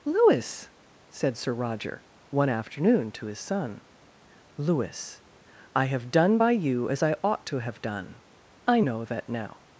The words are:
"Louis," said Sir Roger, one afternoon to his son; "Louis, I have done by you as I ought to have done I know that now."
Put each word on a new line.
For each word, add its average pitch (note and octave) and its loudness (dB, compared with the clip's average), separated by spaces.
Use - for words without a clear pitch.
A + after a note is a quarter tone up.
"Louis," E4 2
said B2 -2
Sir - -4
Roger, A#2 -6
one C#3 2
afternoon C3 0
to - -10
his G#2 -8
son; D3 -6
"Louis, D3 -2
I C3+ 4
have B2+ -4
done F#3+ 6
by A3+ 4
you C3 0
as C#3 0
I D#3 2
ought G#3 -2
to C#3 -4
have A#2 -6
done G#2 -8
I A#3+ 4
know A#2+ 0
that A2 -6
now." A#2 -8